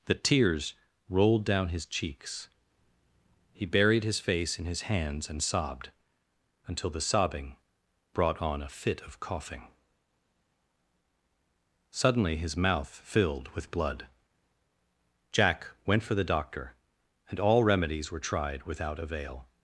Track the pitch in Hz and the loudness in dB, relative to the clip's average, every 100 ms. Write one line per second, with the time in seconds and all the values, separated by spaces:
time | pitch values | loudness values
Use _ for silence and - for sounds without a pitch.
0 | - 92 - 143 104 78 - - _ _ | 0 0 4 6 6 2 -4 -12 _ _
1 | - 92 104 110 104 98 92 85 - - | -2 4 6 4 2 0 0 -4 -6 -6
2 | 80 69 - - - _ _ _ _ _ | -6 -8 -14 -14 -14 _ _ _ _ _
3 | _ _ _ _ _ - 92 101 104 113 | _ _ _ _ _ -8 0 4 6 4
4 | 110 104 - 87 87 - 82 85 - 98 | 2 -2 0 0 0 -4 -4 -6 -2 0
5 | 78 73 - 76 - 92 73 65 - _ | 0 -4 -6 -6 -2 -2 -4 -8 -14 _
6 | _ _ _ _ _ _ - 87 92 78 | _ _ _ _ _ _ -10 -6 -6 -4
7 | - 107 87 76 67 67 _ _ _ _ | 0 2 0 -2 -12 -18 _ _ _ _
8 | _ - 85 80 82 73 71 - 117 82 | _ 0 0 0 -4 -4 -8 -6 -4 -4
9 | - - - 85 - 69 - _ _ _ | -10 -14 -8 -8 -8 -16 -16 _ _ _
10 | _ _ _ _ _ _ _ _ _ _ | _ _ _ _ _ _ _ _ _ _
11 | _ _ _ _ _ _ _ _ _ - | _ _ _ _ _ _ _ _ _ 2
12 | 131 120 90 78 85 78 92 82 71 - | 2 4 2 0 -2 0 2 0 -4 -14
13 | - 113 87 69 65 - - 85 76 64 | 0 2 2 0 -8 -12 -6 -4 -2 -4
14 | - _ _ _ _ _ _ _ _ _ | -14 _ _ _ _ _ _ _ _ _
15 | _ _ _ - 98 85 - - - 107 | _ _ _ 2 2 2 -8 -8 0 0
16 | - 101 95 80 76 - 67 _ _ _ | 2 -2 0 -2 -2 -10 -12 _ _ _
17 | _ _ _ 92 104 117 107 98 80 78 | _ _ _ 0 4 6 6 4 2 -4
18 | 76 82 - 85 73 69 85 76 78 76 | -6 -8 -4 -2 -2 -6 -10 -8 -6 -6
19 | 80 78 69 65 - _ | -8 -8 -8 -14 -18 _